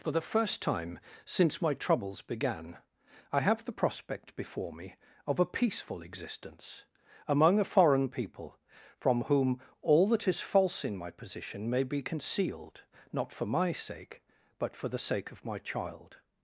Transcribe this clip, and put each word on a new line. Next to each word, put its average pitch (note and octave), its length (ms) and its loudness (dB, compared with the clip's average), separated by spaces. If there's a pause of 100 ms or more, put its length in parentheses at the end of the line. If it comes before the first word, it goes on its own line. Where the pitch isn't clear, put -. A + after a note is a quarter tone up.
For D#3+ 100 -2
the D#3+ 160 -2
first - 360 0
time F2 340 0 (280)
since - 360 2
my D3+ 140 2
troubles G#2+ 480 0
began, G#2 560 -4 (520)
I C#3 100 2
have F#3 240 2
the - 140 -8
prospect - 560 -2
before F#2+ 380 -6
me F2 240 -12 (320)
of D3 120 0
a F3+ 120 2
peaceful - 500 -2
existence, - 840 -12 (420)
among D#3+ 320 6
a G3 60 2
foreign C#3 460 6
people F#2 500 -8 (400)
from A#2+ 240 2
whom C3 360 2 (220)
all E3 280 6
that A3+ 180 2
is F3+ 120 0
false - 460 2
in G#2 120 -2
my F2 120 -6
position G#2 580 -8
may B2+ 160 2
be C#3 200 -2
concealed C3 800 -4 (320)
not C3 180 -2
for - 140 -4
my D#3+ 260 0
sake, - 500 -10 (380)
but - 160 -4
for - 140 -6
the A#2+ 100 -2
sake - 320 -2
of - 140 -20
my G#2+ 140 -4
child. - 580 -6 (260)